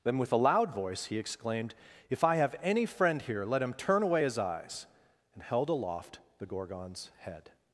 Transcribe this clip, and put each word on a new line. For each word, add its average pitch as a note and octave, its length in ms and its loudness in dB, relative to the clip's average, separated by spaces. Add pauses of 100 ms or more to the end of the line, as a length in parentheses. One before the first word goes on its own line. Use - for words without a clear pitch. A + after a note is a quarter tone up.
Then A#2+ 140 2
with B2+ 140 0
a A#2+ 60 6
loud D#3+ 360 4
voice F#2+ 320 -4
he G#2+ 120 -4
exclaimed, A2+ 580 -4 (340)
"If - 140 2
I E3 140 4
have C#3+ 240 2
any G#3+ 240 2
friend E3 360 2
here G#2 240 -4
let C3 160 0
him B2 120 -2
turn G3 300 2
away E3+ 200 4
his B2 180 0
eyes!" F2 480 -6 (460)
and - 100 -18
held C3+ 260 0
aloft F#2 500 -4 (180)
the G2+ 100 -10
Gorgon's F#2 760 -8
head. E2 340 -14 (200)